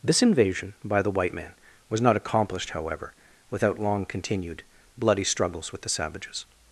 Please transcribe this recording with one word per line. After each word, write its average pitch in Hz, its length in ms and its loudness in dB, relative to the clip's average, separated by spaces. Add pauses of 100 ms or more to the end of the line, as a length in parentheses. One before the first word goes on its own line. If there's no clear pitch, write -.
This 165 200 4
invasion 101 500 4 (100)
by 101 200 2
the 101 80 0
white 92 240 0
man - 220 -10 (360)
was 113 100 -2
not 117 160 4
accomplished, 101 540 -2
however, 80 440 -8 (360)
without 104 300 0
long 101 240 0
continued, 90 580 -6 (340)
bloody 101 280 4
struggles 87 480 -2
with - 100 -10
the - 60 -8
savages. - 580 -6 (260)